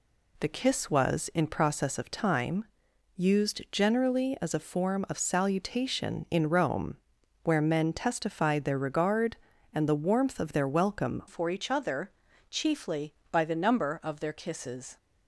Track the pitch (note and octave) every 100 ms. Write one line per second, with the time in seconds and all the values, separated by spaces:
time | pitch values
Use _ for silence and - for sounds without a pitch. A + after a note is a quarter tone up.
0 | _ _ _ _ D3+ - B3+ C4+ - C#3+
1 | B2+ D#3 - E3 D#3 - D3+ - C#3 -
2 | - - G3+ C#3 B2 F3+ - _ _ _
3 | _ - F3+ G3+ G#3 - - - G#3 A#3+
4 | C4 B3+ C4 C4+ E3 D#3 - F3+ F#3 G3
5 | F#3+ - - F3+ G3 F#3+ - B3 B3+ -
6 | - - - E3+ D3+ F3 D3 F#2+ D#2 -
7 | _ _ _ _ - D#3+ D#3 D#3+ D#3+ E3
8 | B3 - G#3+ - D#3 D3+ C#3+ C#3 C3+ D#3+
9 | F3+ G#3+ A3+ - _ _ _ - D3+ D3+
10 | D#3+ A#3 C4+ - E3 D#3 C#3 D#3 G3+ -
11 | B2+ B2 - - E3+ G3 - C#4 A3 C3+
12 | F#3+ _ _ _ _ - G#3 G3+ - D#3
13 | D3+ _ _ E3+ D#3+ E3 G3 A#3+ D3 D#3+
14 | D#3 D3 D#3 D3+ - D#3+ - B2+ A#2+ -
15 | _ _